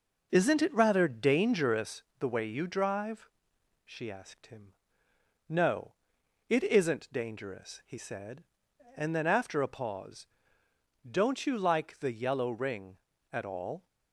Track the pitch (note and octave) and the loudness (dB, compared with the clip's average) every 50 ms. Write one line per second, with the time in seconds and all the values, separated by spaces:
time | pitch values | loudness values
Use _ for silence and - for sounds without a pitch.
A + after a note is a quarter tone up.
0 | _ _ _ _ _ _ - F3+ F#3 B3+ D#4 D4 D#4 - D4 G#3 A3+ A3 G3 F#3+ | _ _ _ _ _ _ 2 4 6 6 4 4 2 0 4 4 4 6 6 4
1 | F3+ D#3 A#2+ A2 A#2+ C#3 C#3 D#3+ G#3 A#3+ B3 E3+ C#3+ B2 A2 A2 A2 - - - | 4 2 0 2 4 4 4 6 4 2 2 2 2 2 2 2 0 -4 -10 -16
2 | _ _ _ _ D3 B2 A2+ A#2 A2 A2 G#2+ C3+ F3 F3+ F#3 G3 G3 G3 G3 G3+ | _ _ _ _ -4 0 0 0 -2 -2 -4 -4 -6 -4 -2 0 0 0 0 -2
3 | G#3 A3 A3+ - - _ _ _ _ _ _ _ _ _ _ _ _ - - - | -4 -6 -8 -10 -14 _ _ _ _ _ _ _ _ _ _ _ _ -20 -12 -10
4 | B2+ A2 G2 F#2+ F#2+ - - _ - - A#2+ A2 G#2 G2 _ _ _ _ _ _ | -10 -10 -10 -12 -14 -18 -20 _ -20 -20 -20 -20 -20 -20 _ _ _ _ _ _
5 | _ _ _ _ _ _ _ _ _ - D#3 E3+ F3 D3 A2 F#2+ - - _ _ | _ _ _ _ _ _ _ _ _ -4 0 2 4 4 2 0 -6 -12 _ _
6 | _ _ _ _ _ _ _ _ _ _ A3 C4 F#4+ G4+ C#4 G3+ F3 E3 D3 G#2 | _ _ _ _ _ _ _ _ _ _ 2 2 2 6 4 6 6 4 0 -2
7 | - - - B2+ A#2 A2+ A2 G2 G#2+ G2+ F2+ F#2+ F#2+ - - - _ _ - A2+ | -4 -8 -6 -6 -6 -6 -8 -10 -10 -10 -12 -12 -14 -16 -18 -18 _ _ -14 -14
8 | - - A#2 G2 G2+ G#2+ B2+ - - _ _ _ _ _ _ _ C4+ A#3+ - - | -10 -10 -10 -10 -10 -12 -14 -16 -18 _ _ _ _ _ _ _ -20 -20 -8 -4
9 | D3+ D#3+ E3 D#3+ D3+ D#3+ F#3 A#3+ A#3+ - - D3+ C3+ B2+ - - B2+ A2+ G2 F#2+ | -4 -2 0 0 2 4 4 2 2 0 0 0 0 -2 -2 -6 -6 -6 -6 -8
10 | G2+ G#2+ A2+ - - _ _ _ _ _ _ _ _ _ _ _ _ _ _ _ | -10 -14 -16 -18 -20 _ _ _ _ _ _ _ _ _ _ _ _ _ _ _
11 | _ B2 A2+ F3 G3+ C4 C4+ - - D4 C4 G#3+ F#3 F3 E3 D#3+ D#3+ - - _ | _ -4 0 2 2 2 0 -2 -2 -2 -2 0 2 2 2 2 -2 -6 -12 _
12 | D3 C3+ A#2+ G#2+ A#2+ B2+ C#3 C3+ B2 B2 A#2+ G#2+ C3 C#3 A#2+ G2+ F#2+ F#2 F#2+ _ | -4 -4 -4 -2 -2 -2 0 0 0 -2 -2 -2 -4 -4 -4 -6 -10 -16 -20 _
13 | _ _ _ _ _ _ - A#2+ G#2 G2+ F#2+ F2+ F2+ G#2 C#3+ F#3 _ _ _ _ | _ _ _ _ _ _ -8 -6 -6 -4 -6 -6 -6 -6 -8 -10 _ _ _ _
14 | _ _ | _ _